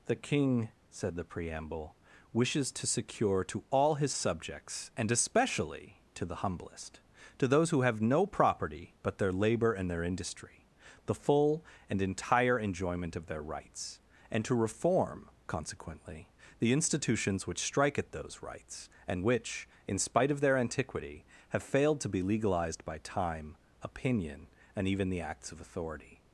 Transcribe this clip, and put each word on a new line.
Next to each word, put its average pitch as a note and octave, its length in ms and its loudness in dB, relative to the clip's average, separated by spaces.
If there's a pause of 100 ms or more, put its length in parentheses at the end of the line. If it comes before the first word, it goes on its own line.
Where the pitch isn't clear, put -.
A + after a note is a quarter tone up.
"The A#2+ 100 0
king," C3 560 2 (180)
said F2+ 260 -4
the E2+ 100 -6
preamble, D#2+ 720 -8 (360)
"wishes B2+ 380 2
to - 160 -6
secure G2 560 0
to - 260 -6
all C#3+ 260 4
his C#3 160 0
subjects, - 840 -4
and A2 140 0
especially G2 1040 0
to - 100 -4
the E2+ 120 -6
humblest, - 640 -6 (360)
to C3 100 2
those D3+ 220 6
who D3 120 4
have A#2 200 2
no B2 240 4
property F2 760 0
but - 160 -2
their G2 120 4
labor A2+ 420 4
and F#2 180 -2
their E2+ 120 0
industry, - 640 -6 (380)
the A2 80 0
full D3 500 2 (240)
and G2 140 0
entire B2 560 2
enjoyment F2+ 580 -2
of E2 120 -8
their D#2 160 -6
rights, - 580 -10 (300)
and A2 120 0
to B2+ 120 2
reform, A#2+ 720 0 (160)
consequently, - 880 -8 (240)
the A#2+ 160 4
institutions B2+ 720 0
which - 160 -4
strike - 380 2
at - 120 -6
those - 300 -12
rights, - 480 -14 (160)
and F2+ 180 -2
which, A2+ 440 0 (180)
in G2 140 -2
spite - 320 2
of C#3 100 0
their C3+ 160 4
antiquity, D#2 680 -4 (220)
have G2+ 140 -2
failed D3 380 2
to - 80 -4
be F#2 140 0
legalized F#2 640 0
by D#2 100 -8
time, D#2+ 640 -6 (240)
opinion, F2 680 -4 (260)
and F#2+ 140 0
even F#2+ 220 0
the F#2 100 -2
acts D#2 320 -8
of D#2 80 -16
authority." D#2+ 640 -10 (100)